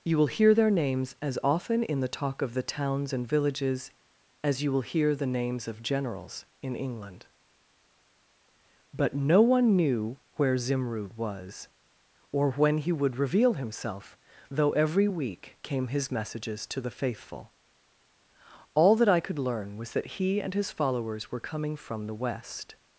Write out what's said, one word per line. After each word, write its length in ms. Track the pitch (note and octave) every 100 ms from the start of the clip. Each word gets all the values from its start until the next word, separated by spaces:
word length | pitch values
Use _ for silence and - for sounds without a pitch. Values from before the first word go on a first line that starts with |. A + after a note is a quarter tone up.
You 140 | E3 D#3
will 100 | D3
hear 280 | - G#3+
their 160 | G#3+ A3
names 440 | F#3+ C#3+ C3 C3 -
as 160 | D3 A#2+
often 400 | C#3 E3 - A#3
in 160 | - C#3
the 160 | B2+
talk 260 | - C#3 C3+
of 140 | B2+
the 80 | A#2+
towns 500 | - - C#3 C#3 C#3
and 140 | B2+ A#2
villages 640 | D3+ D3 C#3 C3+ C3 - _ _ _ _ _
as 200 | D3 B2+
you 80 | D3
will 100 | C3+
hear 340 | A#2+ E3 D3+
the 120 | C#3 C3+
names 400 | B2+ B2 B2 A2+
of 160 | G#2+
generals 640 | A2+ C#3 C3+ G2 F2+ - - _
in 120 | C3+
England. 520 | B2 C3 A#2 G2+ F#2 - _ _ _ _ _ _ _ _ _ _ _ _ _ _ _ _
But 220 | C3 C#3+
no 280 | C#3+ C#3 F3+
one 340 | A#3 B3+ A#3+
knew 440 | F#3+ D#3 A#2+ G#2+ C3+ _ -
where 200 | C#3 C3
Zimrud 580 | A#2+ C3+ B2 A2+ G2+
was 520 | A2 A2+ G2 F#2 - - _ _ _ _ _ _
or 200 | C#3 C#3+
when 260 | C#3 D3+ D3+
he 120 | C#3+
would 260 | D#3+ C#3 B2
reveal 360 | C3+ F3+ B3
himself, 640 | E3 A#2+ - A#2 G2 - - _ - -
though 220 | C#3 D3
every 360 | D3 D#3 E3+ G#3
week 520 | F3+ B2+ F2+ - -
came 240 | - C3+ B2+
his 240 | C#3+ C3+
messages 540 | A#2+ G#2+ A2+ A2+ G#2+ -
to 120 | -
the 120 | A#2+
faithful. 600 | - C3 A2+ - - A2+ _ _ _ _ _ _ _ _ _ - - - -
All 200 | F3+ A3
that 140 | A3
I 100 | F3
could 200 | - D3
learn 360 | B2+ A#2 G2+ G2+
was 160 | A#2
that 300 | - - -
he 180 | F#3+ G3+
and 140 | G3
his 180 | F#3+ G3+
followers 580 | - C#3 B2+ A2+ G#2+ -
were 120 | B2
coming 340 | - D#3 D3+ D3
from 300 | - A2 G#2+
the 80 |
West. 640 | A2 B2 G#2+ - - - - _